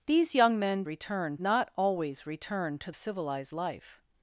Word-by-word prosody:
These 325 +2 +5
young 230 -4 +7
men 195 -1 0
return 160 0 -4
not 220 +6 +3
always 170 -8 0
return 155 0 -4
to 175 - -9
civilized 150 -9 -5
life. 170 -2 -7
185 Hz, 140 wpm, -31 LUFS, 155-210 Hz, -, young